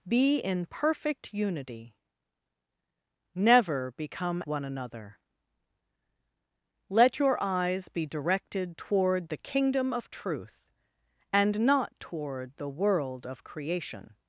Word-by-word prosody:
Be 270 +7 +4
in 185 -5 -2
perfect 300 - -2
unity. 135 - -5 1.4
Never 185 - +5
become 175 +6 -4
one 150 -1 -3
another. 120 -6 -9 1.7
Let 235 +7 +6
your 270 -2 +3
eyes 185 -1 0
be 165 -2 -3
directed 175 +3 -2
toward 185 -3 +1
the 155 -3 -5
kingdom 270 -2 0
of 240 - -5
truth - - -8 0.6
and 205 +1 +4
not 270 +2 +4
toward 135 -5 -7
the 145 -1 -6
world 140 -7 0
of 130 0 -10
creation. 145 - -6
180 Hz, 105 wpm, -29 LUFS, 140-215 Hz, 1.7 s, Let